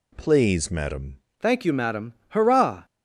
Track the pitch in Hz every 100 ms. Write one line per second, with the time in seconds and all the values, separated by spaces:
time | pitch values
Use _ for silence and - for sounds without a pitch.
0 | _ - - 151 110 87 - 85 73 67
1 | 69 69 _ _ 220 247 185 139 117 107
2 | 113 _ _ 208 220 262 175 92 _ _